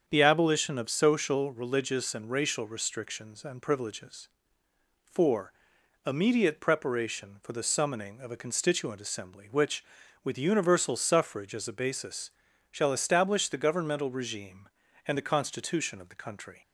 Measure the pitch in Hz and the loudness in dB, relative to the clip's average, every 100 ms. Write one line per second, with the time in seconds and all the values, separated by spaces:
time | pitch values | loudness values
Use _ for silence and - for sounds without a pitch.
0 | _ 151 147 156 165 151 - 131 113 - | _ 6 8 8 4 2 0 -4 -4 4
1 | 151 151 - 139 139 120 123 139 135 131 | 4 4 0 -2 -2 -6 -2 -2 0 -4
2 | - 120 107 131 147 - 107 110 - - | -4 -8 -4 -2 -2 -4 -8 -6 -6 -6
3 | 104 - 110 107 151 127 - 139 117 - | -8 -10 -12 -14 -14 -10 -2 0 0 -8
4 | - - - _ _ _ _ _ _ _ | -16 -18 -20 _ _ _ _ _ _ _
5 | _ - 165 110 92 _ _ _ _ _ | _ 2 4 2 -4 _ _ _ _ _
6 | - 135 214 240 180 151 - 156 143 120 | -4 2 2 4 2 2 0 2 0 -2
7 | 113 - 98 101 - 117 110 - 147 120 | -2 -6 -12 -16 -10 -6 -2 0 0 -2
8 | 101 107 127 117 127 - 175 175 139 101 | -10 -14 -14 -12 -6 0 2 2 -2 -8
9 | 104 - 92 92 104 131 147 - _ - | -8 -8 -10 -16 -4 2 2 0 _ -20
10 | - _ 135 123 156 214 175 175 - 120 | -20 _ -6 -2 2 2 4 4 2 -2
11 | - 165 156 104 98 113 110 110 131 131 | 4 4 4 -8 -10 -8 -8 -4 -4 -4
12 | 101 - - _ _ _ _ - 147 131 | -10 -12 -12 _ _ _ _ -2 0 0
13 | - 175 190 202 - 139 151 175 160 147 | 2 2 4 0 -2 0 0 0 -2 -2
14 | 139 127 117 110 98 95 98 _ _ _ | -2 -4 -6 -8 -12 -18 -20 _ _ _
15 | - 139 - 151 131 - - 170 - 98 | -2 -2 0 0 0 -8 -4 -2 -4 -8
16 | 90 - - 101 - 87 _ | -16 -14 -14 -12 -16 -18 _